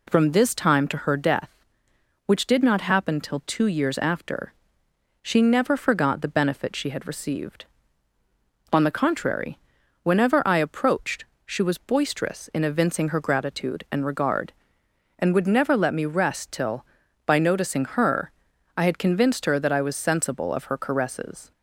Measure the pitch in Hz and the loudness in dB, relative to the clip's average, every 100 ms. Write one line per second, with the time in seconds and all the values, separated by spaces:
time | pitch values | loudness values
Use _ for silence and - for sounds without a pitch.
0 | - 165 156 165 247 - 165 143 139 151 | 2 2 4 4 2 2 2 2 2 -4
1 | - 143 160 143 - _ _ _ _ _ | -2 0 0 0 -4 _ _ _ _ _
2 | _ _ - 202 - 254 254 196 185 190 | _ _ -2 0 2 2 4 2 2 0
3 | 180 151 - 147 - - 220 156 135 135 | 2 -4 -4 -8 -8 -2 0 0 -2 0
4 | 156 170 - - - _ _ _ _ _ | -2 -2 -6 -8 -10 _ _ _ _ _
5 | _ _ - 226 233 247 254 277 - 196 | _ _ 0 4 4 4 2 0 2 2
6 | 143 151 147 151 143 139 - - 143 135 | 2 0 -2 0 0 0 -6 -6 -6 -8
7 | - 147 - 117 76 _ - _ _ _ | -10 -8 -6 -6 -8 _ -20 _ _ _
8 | _ _ _ _ _ _ _ 160 151 - | _ _ _ _ _ _ _ 2 2 2
9 | 285 339 - - - - _ _ _ _ | 0 0 -4 -4 -8 -12 _ _ _ _
10 | 170 185 247 294 - 170 151 - 262 - | 0 2 4 2 2 2 0 0 0 0
11 | - - - _ - - 180 175 - 269 | -4 -10 -12 _ -10 -2 -2 -2 -2 -2
12 | 294 - - - - 156 156 151 170 - | -2 -4 -6 -8 -8 -2 -2 0 0 0
13 | 160 156 - 135 139 - 131 - - 143 | -2 -2 0 -2 -2 -6 -8 -8 -6 -4
14 | 139 143 139 50 - _ _ _ _ _ | -4 -2 -2 -2 -6 _ _ _ _ _
15 | _ _ 180 185 185 226 285 254 160 160 | _ _ 2 2 2 2 2 2 2 0
16 | 151 165 170 - - - 120 120 _ _ | -2 0 -2 -2 -12 -6 -4 -6 _ _
17 | _ _ - 151 165 185 180 180 165 - | _ _ 2 4 4 2 0 -2 -2 2
18 | 208 - - _ _ _ _ - 175 170 | 2 0 -6 _ _ _ _ 0 0 2
19 | 185 180 254 247 - 143 147 143 139 139 | 0 2 2 2 0 0 2 0 -2 -2
20 | - 160 147 127 87 - - 135 - 135 | -2 0 -2 -4 -4 -4 -4 -6 -2 -2
21 | 127 - - - - _ | -2 -6 -12 -14 -20 _